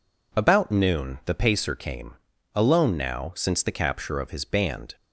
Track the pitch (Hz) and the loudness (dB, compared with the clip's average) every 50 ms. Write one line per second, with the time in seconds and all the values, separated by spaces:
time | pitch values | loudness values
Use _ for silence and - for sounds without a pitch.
0 | _ _ _ _ _ _ _ 107 107 165 185 208 185 - 107 101 95 92 85 76 | _ _ _ _ _ _ _ 2 4 4 4 4 4 2 2 2 4 4 2 0
1 | 67 65 65 - _ - 85 - - 117 107 - - 78 69 - - 78 65 60 | -2 -6 -8 -8 _ -4 -2 2 2 2 2 2 -2 -4 -6 -6 -6 -10 -8 -8
2 | 57 57 - _ _ _ _ _ _ _ _ 104 110 123 160 175 160 120 90 73 | -12 -16 -18 _ _ _ _ _ _ _ _ 2 4 4 4 4 4 2 2 0
3 | 67 65 60 62 69 76 - - - 90 87 - - - - - 87 71 65 - | -2 -4 -4 -6 -8 -8 -8 -4 -2 -2 -2 0 -2 -4 -4 -2 -2 -2 -2 -4
4 | - - 73 69 67 - - 73 - _ - 101 101 80 62 50 58 - - _ | -6 -6 -4 -4 -4 -6 -8 -10 -6 _ -2 0 0 -2 -4 -8 -12 -16 -18 _
5 | _ _ | _ _